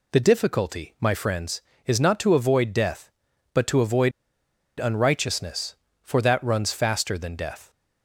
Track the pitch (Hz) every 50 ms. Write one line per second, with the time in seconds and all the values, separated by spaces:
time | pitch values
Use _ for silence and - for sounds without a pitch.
0 | _ _ - 135 120 196 233 220 - 185 - 123 98 87 - 87 78 - _ _
1 | 120 110 101 - - 110 92 85 85 82 - - _ _ _ _ _ - 120 110
2 | 143 175 208 - - 214 175 139 120 127 135 131 123 113 98 117 110 92 76 -
3 | - _ _ _ _ _ _ _ _ _ _ 127 123 - - 135 117 107 117 127
4 | 127 127 - _ _ _ _ _ _ _ _ _ _ _ _ - 120 120 110 107
5 | 117 135 151 - - 127 - - 101 85 - - - - - _ _ _ _ _
6 | _ - - 127 110 123 123 127 - 120 113 107 107 - - - 120 113 110 -
7 | - - 104 85 85 85 85 82 85 73 - - - _ _ _ _ _ _ _